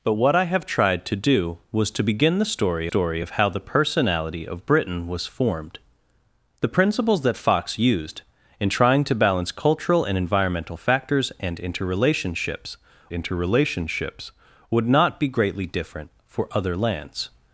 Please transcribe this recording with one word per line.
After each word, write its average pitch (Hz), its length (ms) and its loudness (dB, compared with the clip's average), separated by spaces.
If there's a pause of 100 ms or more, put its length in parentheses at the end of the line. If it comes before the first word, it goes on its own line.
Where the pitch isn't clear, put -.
But 113 100 2
what 123 220 4
I 180 100 4
have 180 200 -2
tried 95 400 2
to - 100 -2
do 95 440 0 (120)
was 107 200 0
to - 120 -4
begin 135 360 2
the 214 140 -2
story 85 340 -2
story 85 340 0
of 80 100 -6
how 104 180 0
the 92 120 -4
personality 85 880 -2
of 90 180 -10
Britain 90 400 0
was 87 220 -6
formed. 80 500 -4 (840)
The - 80 0
principles 202 540 2
that 123 140 2
Fox - 420 0
used, 107 440 0 (360)
in 101 100 0
trying 127 360 4
to 135 100 0
balance 95 380 2
cultural 160 520 0
and 98 140 0
environmental 90 580 0
factors 135 640 0
and 85 200 -4
interrelationships 92 1160 -4 (320)
interrelationships 87 1200 -2 (400)
would 113 180 2
not 147 300 4
be 147 100 0
greatly 98 380 0
different 80 440 -8 (180)
for - 240 -4
other 92 240 0
lands. 90 540 -4 (240)